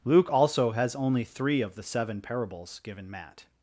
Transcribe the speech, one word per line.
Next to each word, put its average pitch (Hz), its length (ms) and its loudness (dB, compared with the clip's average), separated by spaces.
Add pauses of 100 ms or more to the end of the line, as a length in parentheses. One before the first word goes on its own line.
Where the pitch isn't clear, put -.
Luke, 170 280 6
also, 135 400 4
has 120 240 -2
only 131 300 0
three 139 360 -2
of 101 140 -4
the 104 80 -12
seven 110 380 -4
parables 95 640 -8
given 98 280 -14
Matt. 87 340 -16 (180)